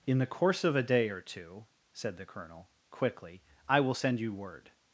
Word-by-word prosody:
"In 130 Hz, -1 st, +2 dB
the 130 Hz, -, +3 dB
course 185 Hz, +8 st, +1 dB
of 170 Hz, -4 st, +3 dB
a 135 Hz, -, +3 dB
day 120 Hz, -3 st, +3 dB
or 95 Hz, -3 st, -8 dB
two," 95 Hz, +3 st, -14 dB, 0.3 s
said -, -, -7 dB
the 95 Hz, -, -13 dB
Colonel, 85 Hz, -2 st, -16 dB, 0.2 s
quickly. 90 Hz, +2 st, -5 dB, 0.3 s
"I 140 Hz, +2 st, +6 dB
will 130 Hz, -2 st, +2 dB
send 125 Hz, -1 st, 0 dB
you 110 Hz, -1 st, -4 dB
word." 100 Hz, -3 st, -13 dB
110 Hz, 205 wpm, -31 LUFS, 95-130 Hz, 0.3 s, I